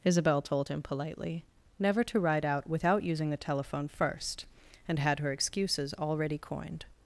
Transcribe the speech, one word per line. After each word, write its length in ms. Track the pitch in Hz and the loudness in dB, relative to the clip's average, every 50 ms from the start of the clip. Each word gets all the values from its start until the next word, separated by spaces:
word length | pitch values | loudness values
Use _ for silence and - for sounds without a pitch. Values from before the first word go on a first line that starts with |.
| - | 4
Isabel 380 | 185 175 170 156 160 147 143 | 4 4 6 4 4 4 2
told 280 | - - 147 139 143 - | 2 0 0 0 0 0
him 120 | 143 151 | -4 -6
politely 600 | 143 - 143 135 147 160 - - - 170 165 165 - _ _ _ _ - - | -4 -4 -4 -4 -4 -6 -6 -6 -6 -6 -6 -8 -10 _ _ _ _ -20 -6
never 260 | - 196 196 202 226 240 | 0 2 2 4 2 0
to 140 | - - 220 | 2 2 2
ride 260 | 175 160 156 151 147 | 4 4 4 4 2
out 220 | 147 143 143 - | 2 0 0 0
without 360 | - 160 160 - 170 196 208 - | -2 -2 2 4 4 4 4 2
using 260 | 175 160 156 156 151 | 0 0 0 0 0
the 80 | 147 | 0
telephone 500 | - - - 147 139 139 - - 143 143 | -2 -2 -2 -2 -2 -2 -4 -4 -4 -4
first, 580 | 147 - - 170 143 - - - - - - - - - - - - - - - | -6 0 0 0 0 0 -4 -8 -8 -8 -8 -12 -16 -18 -20 -20 -20 -20 -14 -4
and 100 | - 165 | -2 -2
had 220 | 147 139 151 143 139 | 2 2 2 2 2
her 120 | 147 143 | 0 -4
excuses 640 | 135 139 - - - 196 196 190 - - 143 139 - | -2 -2 -2 -2 0 -2 0 0 0 -2 -2 -6 -4
already 440 | - 156 151 156 151 156 151 147 147 | -4 -2 0 0 0 0 -2 -2 -6
coined. 460 | - - 147 143 139 156 170 156 - - - _ _ | -6 -8 -8 -8 -6 -8 -10 -12 -12 -16 -20 _ _